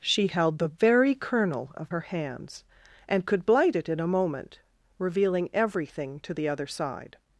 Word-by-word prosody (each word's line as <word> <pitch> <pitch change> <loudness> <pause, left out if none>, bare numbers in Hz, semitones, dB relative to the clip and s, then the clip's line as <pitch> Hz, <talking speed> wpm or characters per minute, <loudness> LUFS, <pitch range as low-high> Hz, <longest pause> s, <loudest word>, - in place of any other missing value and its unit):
She 210 - +4
held 165 -4 +1
the 165 0 0
very 235 - +5
kernel 200 - -1
of 160 +1 -11
her 170 - -1
hands, 155 -5 -8 0.4
and 195 -2 0
could 200 -4 0
blight 290 +10 +5
it 160 - -2
in 165 0 -2
a 165 - -2
moment, 180 -7 -2 0.4
revealing 185 -1 0
everything 160 -10 -2
to 175 - -8
the 155 -2 -2
other 145 0 -4
side. 140 - -7
175 Hz, 170 wpm, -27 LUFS, 155-200 Hz, 0.4 s, very